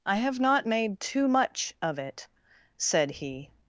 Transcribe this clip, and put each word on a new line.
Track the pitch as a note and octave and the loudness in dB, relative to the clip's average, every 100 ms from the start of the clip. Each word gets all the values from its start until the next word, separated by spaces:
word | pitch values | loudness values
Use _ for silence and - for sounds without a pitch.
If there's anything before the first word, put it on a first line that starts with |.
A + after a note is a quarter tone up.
'I | - | 0
have | G3+ C4 B3+ | 0 0 2
not | C4 C#4 | 2 2
made | A3+ A3+ A3 F#3+ | 2 0 0 -4
too | - C4+ C#4 | -4 0 2
much | C4 B3 - - - | 4 2 -2 -8 -4
of | E3 C#3+ | -4 -4
it?' | C3+ - - _ _ _ _ _ | -8 -12 -20 _ _ _ _ _
said | - F3 C#3+ | 0 2 2
he. | C#3 C#3+ C3 C#3+ _ | -2 -10 -10 -14 _